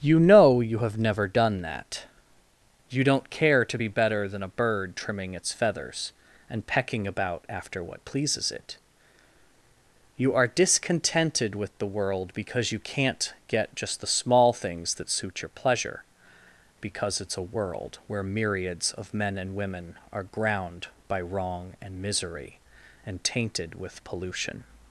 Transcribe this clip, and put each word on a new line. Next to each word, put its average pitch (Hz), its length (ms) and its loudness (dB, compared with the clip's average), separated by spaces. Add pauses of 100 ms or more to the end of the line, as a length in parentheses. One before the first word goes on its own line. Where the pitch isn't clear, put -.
You 156 160 6
know 165 420 10
you 113 180 0
have 110 180 0
never 107 300 2
done 107 340 2
that. - 440 -8 (840)
You 131 140 0
don't 135 260 2
care 143 340 4
to - 140 -4
be 117 140 -2
better 107 400 0
than 98 140 -8
a 92 120 -10
bird 101 400 -2
trimming 95 380 -6
its - 200 -8
feathers, 82 600 -4 (360)
and 113 160 -6
pecking 123 400 -2
about 95 440 -4
after 92 340 -8
what - 220 -12
pleases - 480 -4
it. - 240 -14 (1400)
You 127 160 2
are 123 140 4
discontented 165 1120 2
with 101 220 -6
the 101 140 -4
world 95 400 -2
because 113 380 -2
you 110 80 -4
can't - 540 -2 (160)
get - 260 0
just - 240 -6
the - 80 -8
small 123 460 6
things 85 420 -6
that - 160 -8
suit - 300 -6
your - 100 -10
pleasure, - 540 -2 (760)
because - 400 -4
it's - 160 -8
a 95 180 -8
world 85 520 -4
where 101 160 -4
myriads 95 720 -2
of 104 160 -10
men 101 240 -2
and 95 180 -6
women 92 380 -6 (180)
are 98 180 -8
ground 95 580 -2 (200)
by 95 140 -2
wrong 90 460 -6 (140)
and 92 200 -12
misery, 87 560 -6 (480)
and 98 180 -8
tainted 104 560 -4
with 92 240 -12
pollution." - 640 -8 (260)